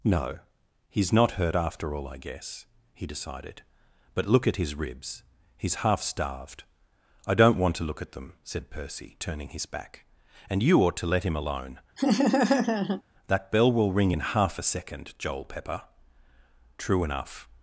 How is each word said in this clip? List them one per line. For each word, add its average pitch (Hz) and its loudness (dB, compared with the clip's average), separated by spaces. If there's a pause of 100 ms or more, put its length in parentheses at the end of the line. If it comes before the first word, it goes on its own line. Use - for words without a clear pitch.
"No, 78 2 (500)
he's 98 0
not 113 6
hurt, 85 0
after 82 -2
all, 71 -6
I 67 -12
guess," 67 -14 (260)
he - -8
decided, 73 -10 (540)
"but - 0
look 123 4
at 101 2
his 76 -2
ribs, 65 -8 (340)
he's - -4
half 104 4
starved." - -8 (640)
"I 101 2
don't 113 6
want 90 2
to - -6
look 76 -6
at - -10
them," 67 -14 (100)
said - -10
Percy, - -12
turning 73 -6
his - -8
back, - -14 (440)
"and 98 0
you 156 6
ought 90 4
to 87 -4
let 87 2
him 85 0
alone; 67 -6 (1500)
that - -2
bell 117 4
will 107 2
ring 98 4
in 80 0
half 98 0
a - -8
second, - -8
Joel 69 -8
Pepper!" - -10 (960)
"True 92 2
enough!" - -8 (140)